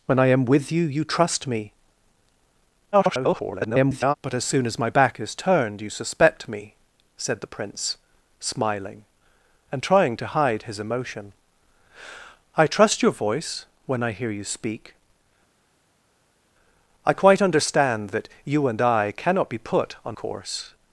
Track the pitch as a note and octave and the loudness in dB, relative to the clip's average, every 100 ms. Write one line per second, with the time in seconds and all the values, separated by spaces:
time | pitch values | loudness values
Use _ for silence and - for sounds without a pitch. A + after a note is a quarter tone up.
0 | - C3 C3 C3 B2+ D3 C3+ E3 E3 C#3 | 0 2 4 4 4 2 2 -2 -2 -4
1 | D#3 - E3+ - C3 A2+ G#2+ _ _ _ | -4 0 0 0 -4 -6 -6 _ _ _
2 | _ _ _ _ _ _ _ _ _ G3+ | _ _ _ _ _ _ _ _ _ 2
3 | F#3+ B2 C3+ - G2 A2 A2 B2 C3+ B2+ | 4 2 0 0 -4 -4 2 4 2 2
4 | C3+ D3 C3+ B2 - C#3 A#2+ G#2+ A#2 C#3 | 0 0 -2 -4 0 0 0 0 2 4
5 | B2+ - A2 - - F3+ A2 G#2 G#2+ - | 4 2 -10 -4 2 2 2 -4 -10 -8
6 | A2+ - D#3+ - - G#2 G#2+ _ _ _ | -10 4 4 4 -10 -10 -12 _ _ _
7 | _ - - A2+ - - G2+ - - - | _ -12 -6 -6 -8 -10 -10 -8 -10 -10
8 | _ _ _ _ - - A2 G#2 G2 G#2+ | _ _ _ _ -10 -2 -2 -2 -8 -16
9 | _ _ _ _ _ _ _ C3+ - F#3+ | _ _ _ _ _ _ _ -8 2 4
10 | D#3 A2+ G#2+ - C#3 G#2+ - G2+ G#2+ B2 | 4 -2 -4 0 0 0 -6 -10 -6 -6
11 | B2 A2+ G2+ _ _ _ _ _ _ - | -6 -12 -16 _ _ _ _ _ _ -20
12 | - - - - _ - D#3 - G#3 - | -20 -20 -20 -20 _ 0 2 4 4 4
13 | A3+ C3+ G#2 B2 - - - _ - B2 | 0 0 -2 -2 -6 -12 -16 _ -6 -2
14 | A#2+ F#2+ A#2+ G2+ G2 - A2 A2 - _ | -2 -4 -6 -6 -8 -8 -6 -8 -12 _
15 | _ _ _ _ _ _ _ _ _ _ | _ _ _ _ _ _ _ _ _ _
16 | _ _ _ _ _ _ _ _ _ _ | _ _ _ _ _ _ _ _ _ _
17 | - D3 F#3+ G3 G3 D3+ - D#3+ C#3 A2 | -2 4 4 6 4 2 2 2 2 0
18 | G#2 A2 - - - D3 C3+ A2 A#2+ A2+ | -4 -6 -8 -16 -2 0 0 2 2 2
19 | G#2 - E3+ F#3 - A2+ - F3+ - - | 0 -2 -2 0 -2 -6 -2 -2 -2 -8
20 | B2 A2 A2 G#2 - - - _ _ | -14 -10 -10 -10 -10 -12 -14 _ _